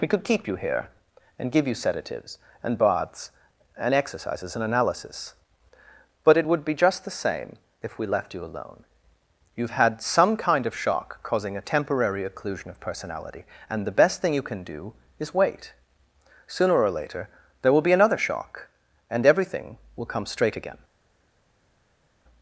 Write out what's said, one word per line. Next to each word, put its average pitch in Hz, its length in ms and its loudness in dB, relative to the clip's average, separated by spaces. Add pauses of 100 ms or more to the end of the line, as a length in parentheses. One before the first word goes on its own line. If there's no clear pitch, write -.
We 160 60 0
could 196 160 0
keep - 240 -2
you 98 80 -2
here 67 340 -4 (480)
and 123 140 -4
give 147 160 2
you 120 80 -4
sedatives - 640 -6 (240)
and 120 140 -2
baths 92 520 2 (500)
and 117 140 0
exercises - 600 -4
and 113 80 -4
analysis, 110 720 -2 (920)
but 156 120 8
it 156 100 0
would 160 180 0
be 151 100 -2
just 175 300 2
the 196 60 -10
same - 480 -4 (260)
if - 140 -10
we 113 80 -4
left 98 280 -2
you 87 100 -10
alone. 80 400 -14 (760)
You've 117 200 -4
had 113 240 4
some 208 360 4
kind 143 280 0
of - 120 -4
shock - 440 -4
causing 101 360 -4
a 95 40 -6
temporary 117 680 -2
occlusion 95 420 -8
of 90 100 -18
personality, 85 640 -10 (260)
and 107 140 -4
the 98 140 0
best 170 240 4
thing 165 120 0
you 139 80 0
can 98 200 -8
do 87 300 -10 (260)
is 151 160 -8
wait. - 380 0 (720)
Sooner 185 280 2
or 113 180 4
later 85 360 -8 (340)
there 131 100 6
will 151 100 6
be 180 100 4
another 202 260 6
shock - 500 -6 (420)
and 117 160 2
everything 180 520 2 (180)
will 117 100 -8
come 107 200 -4
straight - 300 0
again. 78 220 -12 (1600)